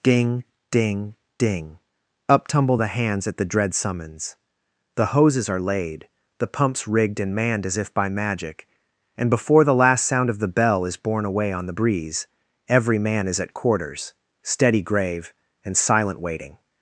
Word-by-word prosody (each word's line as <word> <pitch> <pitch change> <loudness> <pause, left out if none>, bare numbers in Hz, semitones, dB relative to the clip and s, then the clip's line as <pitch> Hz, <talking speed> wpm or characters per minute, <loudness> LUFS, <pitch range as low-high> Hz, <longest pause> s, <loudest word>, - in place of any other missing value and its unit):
Ding, 125 -1 +2 0.3
ding, 105 -3 0 0.2
ding 85 -9 -2 0.5
up 140 0 +5
tumble 135 -4 +3
the 115 -2 +1
hands 105 -2 -2
at - - -5
the 100 - -1
dread 100 0 0
summons. 80 -6 -4 0.6
The - - +2
hoses 140 -6 +4
are 95 -1 -2
laid, 90 -4 -4 0.3
the - - -1
pumps 135 -4 -1
rigged 105 -1 +1
and 100 -1 -4
manned 110 -3 -1
as 95 +2 -2
if 105 -2 -5
by 100 -1 0
magic, 95 -5 -5 0.5
and 120 - 0
before 150 +6 +5
the 140 - +5
last 125 -1 +5
sound 125 -2 +2
of 105 -2 -4
the 105 - -1
bell 100 -1 +2
is 90 -1 -5
borne 110 +2 -3
away 100 0 -1
on 90 -1 -5
the 90 - -8
breeze, 90 -6 -2 0.4
every 120 -3 +3
man 110 -1 -1
is 90 -2 -1
at - - -6
quarters, - - -2 0.3
steady, 120 -6 +3
grave, 90 -2 -3 0.3
and 95 - -7
silent 105 -5 +3
waiting. 85 -2 -8
105 Hz, 170 wpm, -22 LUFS, 95-120 Hz, 0.6 s, up